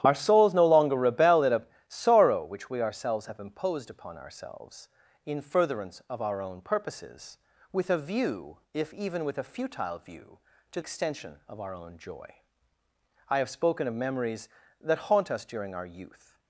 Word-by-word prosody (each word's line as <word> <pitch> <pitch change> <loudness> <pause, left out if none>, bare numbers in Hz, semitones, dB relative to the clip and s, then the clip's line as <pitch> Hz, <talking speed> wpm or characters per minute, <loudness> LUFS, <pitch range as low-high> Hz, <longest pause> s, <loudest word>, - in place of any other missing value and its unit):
Our 135 +1 +7
souls 210 +7 +6
no 175 -1 +7
longer 155 -4 +6
rebel 145 +6 +5
at - - +3
a 115 -1 +1 0.3
Sorrow 235 -2 +5
which 100 - -13
we 125 -2 -4
ourselves 110 0 -4
have 110 -2 -13
imposed 140 - -6
upon - - -15
ourselves, - - -16 0.4
in 145 -1 -6
furtherance 140 - -2
of 125 -2 -8
our 105 -2 -3
own 95 -1 -10
purposes, 210 - -7 0.4
with 185 0 -2
a 180 - +3
view, 205 - -5
if 155 0 -5
even 185 -5 -5
with 140 - -5
a - - -4
futile 250 - -7
view, - - -20 0.3
to 180 - -6
extension 155 - -6
of - - -14
our 95 +1 -9
own 85 -1 -16
Joy. - - -14 1.0
I 140 - +1
have 130 -1 -1
spoken 165 +4 -1
of 120 - -4
Memories 120 -2 -4 0.3
that 160 -1 0
haunt 205 -3 +2
us - - -5
during 100 -5 -9
our 90 0 -8
youth. 90 +1 -20
140 Hz, 170 wpm, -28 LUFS, 110-175 Hz, 1.0 s, Our